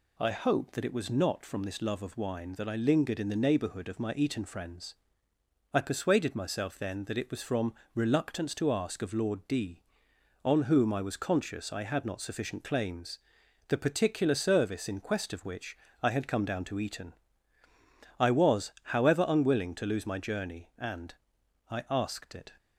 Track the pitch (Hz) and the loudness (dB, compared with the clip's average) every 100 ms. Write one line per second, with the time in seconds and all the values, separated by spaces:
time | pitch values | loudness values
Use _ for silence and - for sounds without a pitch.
0 | _ _ 117 107 254 - - - 120 123 | _ _ -2 0 0 0 0 -4 -4 -4
1 | 101 123 170 95 - 104 98 - 110 101 | 0 2 2 0 -6 -6 -6 -4 -4 -4
2 | 95 - 98 90 87 95 107 110 120 156 | -6 -4 -4 -4 -8 -8 -6 0 4 4
3 | 135 110 101 104 135 151 110 95 90 92 | 4 0 -2 2 2 2 0 -6 -10 -6
4 | 113 - 147 117 95 98 85 85 - - | -4 -2 -2 -2 -8 -8 -10 -12 -16 -18
5 | _ _ _ _ _ _ _ 139 - 131 | _ _ _ _ _ _ _ -2 0 -2
6 | - 208 156 113 92 - 95 - 98 95 | 4 4 4 -4 -6 -4 -6 -4 -6 -6
7 | 98 113 - 127 - 120 113 - _ 113 | -4 -4 -4 -8 -2 0 0 -4 _ 0
8 | 113 147 - - 156 - 160 110 90 - | 4 4 0 -6 -6 -2 0 0 -2 -6
9 | 98 110 110 101 - 135 92 87 _ _ | -4 -2 -2 -2 -2 -2 -2 -10 _ _
10 | _ _ _ _ 165 151 131 156 110 101 | _ _ _ _ 2 4 6 6 6 2
11 | 98 - - 165 - 87 - 104 104 143 | -4 -6 0 0 0 -10 -8 -8 -4 -4
12 | 110 92 - - 104 101 - 135 101 85 | -4 -8 -8 -8 -8 -8 -4 -2 -2 -6
13 | 87 - _ _ _ _ - 143 143 - | -12 -16 _ _ _ _ -4 -2 -2 2
14 | 220 - 165 143 - 190 107 92 - 98 | 0 2 0 2 4 4 4 -2 -6 -6
15 | - 208 - 98 98 90 - - - _ | -2 -4 -2 -8 -8 -10 -12 -18 -20 _
16 | 120 127 - 117 101 92 92 101 104 - | 0 0 -2 -2 0 -2 -4 -4 -4 -6
17 | 90 - _ _ _ _ _ _ _ _ | -14 -16 _ _ _ _ _ _ _ _
18 | - - 123 127 170 104 - - - 120 | -20 2 4 8 6 6 0 -14 -2 4
19 | 135 165 180 156 135 127 90 87 104 107 | 6 6 4 4 4 2 0 -4 -2 -2
20 | 101 95 101 104 92 85 85 _ 117 87 | -2 -6 -4 -4 -4 -10 -16 _ -8 -8
21 | 85 - _ _ _ _ _ 117 - 135 | -12 -18 _ _ _ _ _ -8 -2 -2
22 | 113 - - 90 - - _ | -2 -6 -12 -18 -18 -20 _